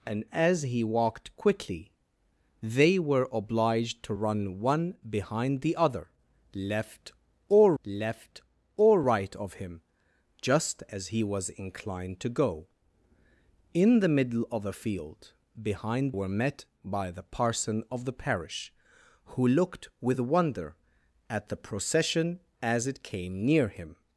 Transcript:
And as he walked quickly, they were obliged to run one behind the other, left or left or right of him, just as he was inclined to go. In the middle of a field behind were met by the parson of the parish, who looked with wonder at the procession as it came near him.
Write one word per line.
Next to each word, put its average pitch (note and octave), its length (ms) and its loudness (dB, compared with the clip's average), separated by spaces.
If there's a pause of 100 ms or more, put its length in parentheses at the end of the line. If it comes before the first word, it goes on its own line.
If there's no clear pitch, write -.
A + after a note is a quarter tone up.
And G#2+ 260 -4
as E3+ 320 2
he A#2+ 200 -2
walked A2+ 520 -2
quickly, G2 560 -2 (680)
they C#3 380 4
were C#3 320 2
obliged A2+ 720 0
to - 100 -6
run G2+ 480 -2
one D3+ 360 0 (120)
behind A2+ 540 -2
the D#3+ 140 0
other, B2+ 340 0 (440)
left G2+ 580 -4 (360)
or G#3 260 8 (120)
left G#2 560 -6 (340)
or G#3+ 260 6
right A2 360 0
of G2+ 180 -8
him, F2+ 280 -12 (580)
just - 480 0
as F#2+ 200 -8
he A2 160 0
was G2+ 260 -4
inclined F#2 680 -8
to - 80 -4
go. A#2 380 -2 (1080)
In G#3+ 260 6
the F#3+ 80 4
middle B2 420 2
of G#2+ 140 -2
a G2 80 -2
field F2+ 600 -6 (280)
behind A2+ 540 -4
were G2 180 -4
met A#2 360 -2 (180)
by F#2+ 280 -4
the E2+ 120 -12
parson A2+ 680 -2
of B2 140 -6
the C3 80 -4
parish, - 600 -6 (520)
who B2+ 220 0
looked E3+ 420 2 (120)
with B2 180 0
wonder B2 560 0 (540)
at G#2+ 200 -4
the - 80 -4
procession E3 840 -2 (220)
as A#2+ 260 0
it C3+ 160 -6
came F#2 420 -6
near C#3+ 240 4
him. D#2+ 280 -12 (200)